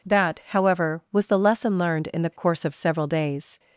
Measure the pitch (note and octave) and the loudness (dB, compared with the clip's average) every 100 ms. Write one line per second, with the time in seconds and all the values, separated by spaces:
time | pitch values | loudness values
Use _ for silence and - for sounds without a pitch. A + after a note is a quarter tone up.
0 | F#3 G3+ F3 - - G3 F#3+ F3 D#3+ D#3+ | 2 2 2 -4 -2 2 2 2 0 -4
1 | _ G3+ - G3 G#3 A3+ A#3 F#3+ F3 D#3+ | _ -2 2 2 4 2 0 0 0 -2
2 | D#3 - E3 - F3 E3 D#3 - E3+ D#3+ | -2 -4 -4 -2 -2 0 -4 -2 -2 -2
3 | D3 D#3+ D3+ C#3+ - - _ | -2 -2 -2 -4 -10 -14 _